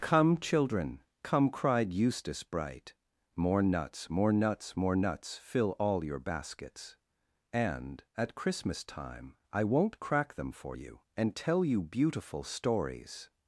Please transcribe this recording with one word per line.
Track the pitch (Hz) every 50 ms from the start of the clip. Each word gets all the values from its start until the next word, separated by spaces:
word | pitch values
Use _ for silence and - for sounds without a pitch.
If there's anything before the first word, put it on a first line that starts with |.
"Come, | - - 170 160 156 160 170 165
children, | - - 170 156 143 123 113 95 78 67 60 - _ _ _ _ -
come!" | - - 143 139 135
cried | - - - 139 123 120 113 95 87
Eustace | 92 113 123 113 - - 76 71 - -
Bright. | _ - 85 78 71 64 64 _ - - _ _ _ _ _ _ _ _
"More | 85 85 90 95 101
nuts, | 98 98 87 85 73 67 - - - -
more | 80 90 104 110 107
nuts, | 104 107 107 104 - - - -
more | 90 92 92 92
nuts! | 95 98 98 78 - - - -
Fill | - - - - 131 113 98 - -
all | 104 104 101 90 80
your | 76 71 67
baskets; | 65 - 82 76 - - - - 69 64 _ - - - - _ _ _ _ _ _ _ _ _ _ _ -
and, | 120 117 98 71 62 64 67 71 - _ _ _
at | - 117 - -
Christmas | - - 185 180 - - 95 82 - -
time, | - - 76 69 64 62 58 64 65 - _ _ _ -
I | 101 107
won't | 104 120 147 190 220 - _
crack | - - 151 147 143 - -
them | - 69 65
for | - - - 67
you, | 64 64 67 62 - - _ _ _
and | - 113 110 -
tell | - - 160 165 185 185
you | 151 123 104
beautiful | 85 78 104 120 143 160 - 107 - - - 73
stories!" | 69 - - - - 123 117 104 78 65 64 60 58 - - - - - _ _ _